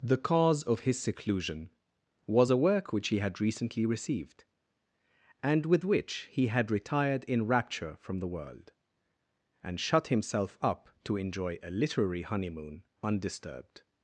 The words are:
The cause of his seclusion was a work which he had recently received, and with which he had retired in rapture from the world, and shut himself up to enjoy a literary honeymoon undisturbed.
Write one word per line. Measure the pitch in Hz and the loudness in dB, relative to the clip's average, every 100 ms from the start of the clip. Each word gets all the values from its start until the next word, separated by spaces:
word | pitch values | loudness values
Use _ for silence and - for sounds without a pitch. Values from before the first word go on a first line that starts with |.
The | 117 131 | 2 2
cause | - 165 165 147 | 4 4 6 4
of | - 113 | 0 0
his | 131 123 | 2 0
seclusion | - - - 98 85 78 85 _ _ _ _ _ | -2 -2 0 0 0 -6 -10 _ _ _ _ _
was | - 113 123 | 0 4 6
a | 127 | 6
work | 165 202 185 | 4 2 0
which | 107 - | -2 0
he | 104 | 0
had | 101 92 | 0 0
recently | 107 - 120 - 110 | -2 0 -4 0 0
received, | 113 - 120 - _ _ _ _ _ _ _ _ _ _ _ | 0 -2 -4 -6 _ _ _ _ _ _ _ _ _ _ _
and | 139 156 156 | 2 2 4
with | 170 | 2
which | 185 180 - - - | 4 0 0 -12 -6
he | - 127 | 0 2
had | 123 110 | 2 2
retired | 104 - 147 139 135 - | 0 0 0 2 0 0
in | 120 110 | -2 2
rapture | 123 - - 80 80 | 2 0 -8 -8 -10
from | - 95 | -8 -4
the | 90 | -4
world, | 87 71 62 - _ _ _ _ _ _ _ _ _ | -6 -8 -14 -20 _ _ _ _ _ _ _ _ _
and | - 90 | -8 -6
shut | - 165 - | 2 2 4
himself | 117 - 107 98 - | 0 0 -2 -2 -2
up | 127 - _ _ | -2 -2 _ _
to | - 104 | -4 -2
enjoy | 95 95 90 85 | -2 -4 -4 -6
a | 87 | -6
literary | 95 147 - 98 87 | -2 0 2 0 -2
honeymoon | 85 104 92 80 76 78 _ _ | -4 -4 -4 -6 -12 -14 _ _
undisturbed. | 107 104 92 - 85 64 - - _ _ | -2 -2 -2 -8 -12 -12 -16 -20 _ _